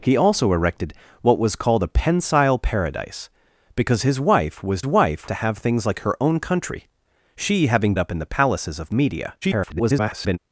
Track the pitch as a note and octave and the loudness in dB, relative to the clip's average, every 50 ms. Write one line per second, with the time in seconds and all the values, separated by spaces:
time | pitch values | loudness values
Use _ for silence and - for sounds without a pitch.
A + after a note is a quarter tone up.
0 | - B2+ C3 A#2 D#3 G3+ G#3 - C3 G2+ F2+ E2+ E2+ F2 - _ F2+ D#2 - - | 2 2 2 4 4 2 2 2 2 2 2 2 2 0 -2 _ -8 -8 -8 -16
1 | - - - _ - A#2+ A#2+ E2 A2+ A2 - - - A#2+ A2+ A2+ A#2 - _ - | -20 -20 -20 _ 2 2 4 4 2 -2 -2 -2 0 0 2 2 0 0 _ 0
2 | - D#3+ F3 F3+ - - E3 D3 C#3 C3+ C3 A2+ - - - G#2 F2 D2+ C2+ - | 2 2 0 0 0 0 2 2 4 4 2 0 -2 -2 -2 0 -2 -2 -4 -8
3 | - - - - - - _ _ _ _ _ _ _ _ _ - A#2 - B2 G#2 | -10 -10 -14 -16 -18 -18 _ _ _ _ _ _ _ _ _ -2 0 2 0 2
4 | - C3 C#3 B2+ C#3 F#3+ G#3+ C3+ D#2+ D#2 - - - G2 G2 F2+ - C3+ D#3+ G#3+ | 2 0 0 0 2 2 2 2 2 -2 -6 -8 -4 -4 -4 -2 -2 0 2 2
5 | F3 F2 D2+ - - - G2 - A2+ A2 G#2+ - - A#2+ A#2+ A#2 G#2 A2 F#2+ - | 2 2 -2 -6 -6 -8 -6 -4 -2 -4 -4 -2 -2 0 0 0 0 -2 -4 -2
6 | - G#2+ - _ B2+ D3+ E3 D#3+ - - F3+ F3+ - - - - - _ _ _ | -4 -4 -2 _ 0 0 0 0 -2 -2 -2 -2 -2 -6 -10 -12 -12 _ _ _
7 | _ _ _ _ _ _ _ - - - G3+ G3 D#3 A#2 A#2+ A2 G#2+ G#2 G2 F#2+ | _ _ _ _ _ _ _ -10 -2 0 2 2 2 2 2 2 2 2 2 0
8 | F2 - F2+ D#2+ D#2+ _ - - C#3 C3+ G2 E2 - F2+ D2+ E2 D#2+ - G#2 B2 | -2 -2 -4 -6 -6 _ -2 0 0 0 0 -2 -4 -8 -8 -8 -6 -4 0 0
9 | D3 A#2 F2 D2+ A1 - - _ - F#3+ F#3+ G#2+ F2+ - - E2 A#2 A2 C3+ C#3 | 0 0 -2 -4 -8 -10 -12 _ -4 -2 0 0 -2 -2 -2 -2 2 2 2 2
10 | G#2+ G#2+ - - - G2+ F2+ F2 _ _ | 0 -2 -4 -4 -2 -2 -2 -2 _ _